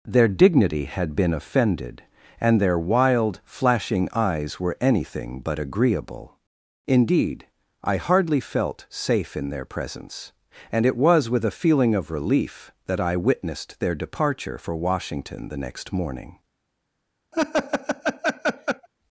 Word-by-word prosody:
Their 120 Hz, -2 st, +6 dB
dignity 100 Hz, -, +5 dB
had 85 Hz, -3 st, -4 dB
been 90 Hz, -1 st, +2 dB
offended, 65 Hz, -5 st, -1 dB, 0.4 s
and 115 Hz, -1 st, +4 dB
their 90 Hz, -4 st, +2 dB
wild, 115 Hz, +1 st, +3 dB
flashing 120 Hz, -8 st, +1 dB
eyes 85 Hz, -10 st, -1 dB
were 90 Hz, -1 st, -2 dB
anything 90 Hz, -, 0 dB
but 75 Hz, +2 st, -4 dB
agreeable. 105 Hz, -, -2 dB, 0.5 s
Indeed, 125 Hz, -3 st, +3 dB, 0.4 s
I -, -, +1 dB
hardly 170 Hz, -5 st, +3 dB
felt -, -, -4 dB
safe -, -, -2 dB
in 70 Hz, -, -4 dB
their 70 Hz, -2 st, -6 dB
presence, -, -, -9 dB, 0.4 s
and 115 Hz, +1 st, +2 dB
it 130 Hz, -1 st, +3 dB
was 155 Hz, -2 st, +5 dB
with 120 Hz, -1 st, +1 dB
a 105 Hz, -, -2 dB
feeling 135 Hz, -10 st, +4 dB
of 95 Hz, -5 st, -3 dB
relief 75 Hz, -2 st, -1 dB
that -, -, -2 dB
I 90 Hz, 0 st, 0 dB
witnessed 90 Hz, -, -2 dB
their -, -, -1 dB
departure -, -, -3 dB
for 85 Hz, -, -6 dB
Washington 85 Hz, -4 st, -4 dB
the 75 Hz, -, -9 dB
next 65 Hz, -3 st, -8 dB
morning. 75 Hz, -9 st, -6 dB
95 Hz, 125 wpm, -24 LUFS, 80-125 Hz, 0.5 s, Their